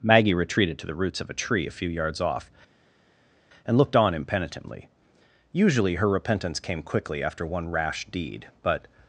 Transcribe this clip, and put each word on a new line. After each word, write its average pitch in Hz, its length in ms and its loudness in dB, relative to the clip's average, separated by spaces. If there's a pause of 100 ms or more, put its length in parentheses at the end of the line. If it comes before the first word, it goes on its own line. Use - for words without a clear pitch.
Maggie 110 300 8
retreated 87 460 0
to - 80 -12
the 80 80 -8
roots 87 260 -4
of - 80 -10
a - 60 -10
tree 92 320 -2
a - 40 -10
few 90 180 -6
yards 80 300 -4
off, 80 320 -4 (1120)
and 117 120 2
looked 135 200 4
on 101 180 4
impenitently. 80 760 -6 (640)
Usually 127 440 2
her 101 140 2
repentance 95 520 -2
came 82 200 -6
quickly 76 420 -4
after 78 220 -4
one 85 260 -6
rash 80 360 -4
deed, 67 400 -8 (140)
but 82 260 -2 (220)